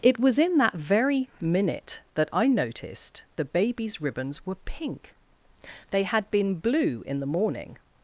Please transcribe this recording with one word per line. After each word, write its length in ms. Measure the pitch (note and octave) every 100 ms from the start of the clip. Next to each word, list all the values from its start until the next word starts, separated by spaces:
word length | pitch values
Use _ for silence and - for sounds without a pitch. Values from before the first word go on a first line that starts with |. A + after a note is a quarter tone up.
It 180 | B3+ B3+
was 200 | C4 B3
in 180 | F4 E4+
that 160 | A#3
very 560 | F3 D3 G#3 C4+ C#4 B3+ _
minute 600 | E3 F3+ G3 A#2+ - - _ -
that 140 | D#3
I 160 | F3 C4
noticed 760 | A#3 B2 - D#2+ - - - - -
the 80 |
baby's 580 | C#3 F3 A3+ A#3 A3+ -
ribbons 440 | D3+ C3 C3+ C#3+ -
were 100 | F#3
pink; 580 | - - D#4 C#3+ - _ _ _ _ _ - - -
they 140 | G3
had 280 | F#3+ A3 G3+
been 220 | G#3 G3
blue 500 | F3+ A3+ D4+ A3 A#2 -
in 140 | C#3
the 60 | C#3
morning. 520 | E3 G#3 A2+ - - _ _